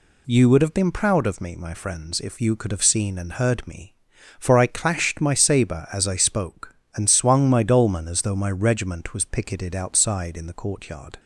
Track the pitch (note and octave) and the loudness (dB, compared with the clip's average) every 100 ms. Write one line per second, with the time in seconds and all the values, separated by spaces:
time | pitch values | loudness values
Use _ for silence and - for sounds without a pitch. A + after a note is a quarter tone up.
0 | _ _ - A#2+ B2 C3+ D#3 F#3+ F#3 - | _ _ 0 4 6 6 4 0 -2 0
1 | G#3 F3+ A2 - F2+ F2 E2+ E2+ G2 E2+ | 0 2 0 -4 -10 -10 -12 -8 -10 -10
2 | D#2 - G2 - A2+ A2 G#2 G2 - A2+ | -8 -8 -8 -4 -2 -2 -4 0 0 0
3 | G2+ F#2 F2 - B2+ B2 - D#2 F2 _ | -4 -6 -10 -2 -2 -2 -6 -16 -20 _
4 | _ _ - - - B2 B2 - D#3+ E3+ | _ _ -20 -8 4 6 6 0 -4 -2
5 | - - D3 C3 - C#3+ G#2+ E2+ - G2 | -4 -2 -2 2 4 4 2 -4 -8 -4
6 | G2 F2+ - A2 E2+ _ - _ _ - | -4 0 -2 -2 -6 _ -20 _ _ -2
7 | G#2 - B2 C3+ C#3 B2 G#2+ B2 A#2 F2 | 4 4 6 4 4 4 4 4 4 0
8 | D#2+ E2+ G#2+ G2 G2+ F#2+ A2 A#2 F#2 F2 | -4 -4 -2 -2 -4 0 0 0 -4 -8
9 | - G2+ - - - F#2+ F2+ F#2 F#2 - | -10 -6 -4 -4 -6 -8 -6 -6 -4 -2
10 | A2+ G2 E2+ E2 E2 - G2+ F#2+ - D#2 | -2 -2 -6 -10 -12 -10 -8 -8 -12 -16
11 | C2+ - | -16 -20